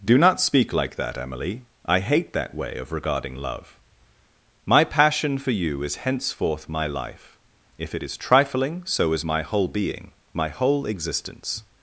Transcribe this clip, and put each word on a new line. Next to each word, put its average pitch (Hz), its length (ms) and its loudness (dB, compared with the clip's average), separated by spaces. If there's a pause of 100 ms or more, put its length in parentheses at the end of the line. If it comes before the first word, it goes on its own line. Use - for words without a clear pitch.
'Do 113 140 6
not 170 240 6
speak - 320 2
like 71 220 -2
that, 58 220 -4
Emily; 67 480 -6 (200)
I 92 140 2
hate 143 340 0
that 71 220 -4
way 69 220 -6
of 65 140 -8
regarding 71 440 -4
love! 64 440 -8 (880)
My 135 200 6
passion 147 540 2
for 135 120 -2
you 80 320 0
is 73 140 -4
henceforth 95 720 -4
my 78 160 -2
life; 65 520 -8 (400)
if 78 160 -6
it 76 80 -4
is - 140 -8
trifling, 139 680 2
so 82 260 2
is 80 140 0
my 80 180 0
whole 98 240 0
being, 87 460 -4 (200)
my 80 180 -2
whole 139 360 0
existence. - 800 -6 (180)